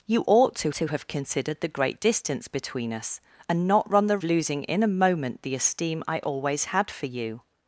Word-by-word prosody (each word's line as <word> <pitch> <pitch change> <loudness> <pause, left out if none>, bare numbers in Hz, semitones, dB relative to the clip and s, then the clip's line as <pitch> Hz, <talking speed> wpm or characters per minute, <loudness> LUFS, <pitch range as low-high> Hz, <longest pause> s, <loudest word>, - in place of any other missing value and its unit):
You 225 +1 +2
ought 235 +6 +6
to 155 - 0
to 160 - -1
have 150 -2 -5
considered 145 +1 -4
the 170 - -2
great 135 -3 -2
distance 210 - 0
between 130 -4 -5
us, 110 0 -6 0.3
and 170 +1 +1
not 210 +1 +4
run 205 +1 +5
the 205 -1 +2
losing 160 -4 0
in 180 +8 +1
a - - +4
moment 185 - +1
the 135 0 -4
esteem 160 +5 0
I 160 0 -1
always 140 +1 -1
had 195 +2 0
for 145 - -6
you." 120 -2 -7
155 Hz, 205 wpm, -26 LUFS, 135-185 Hz, 0.3 s, ought